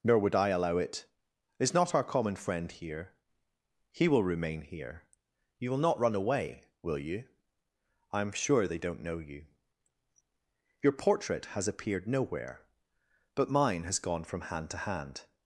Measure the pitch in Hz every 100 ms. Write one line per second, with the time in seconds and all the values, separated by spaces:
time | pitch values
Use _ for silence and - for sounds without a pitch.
0 | 113 117 101 95 101 90 87 87 - -
1 | - _ _ _ _ _ 131 175 175 151
2 | 127 131 107 95 - 85 85 - 82 78
3 | 87 _ _ _ _ _ _ _ _ -
4 | 170 135 92 85 80 80 73 85 62 82
5 | _ _ _ _ _ _ 123 135 165 -
6 | 117 104 101 135 76 62 _ _ 85 73
7 | 73 98 - _ _ _ _ _ _ _
8 | _ 101 104 - - 135 92 82 90 78
9 | 85 82 76 71 78 _ _ _ _ _
10 | _ _ _ _ _ _ _ _ 143 139
11 | 202 - - 82 - 104 95 - - 95
12 | 101 135 123 71 62 - _ _ _ _
13 | _ _ _ - 135 143 135 87 85 92
14 | 92 85 82 90 - 82 80 90 - 90
15 | 69 67 - _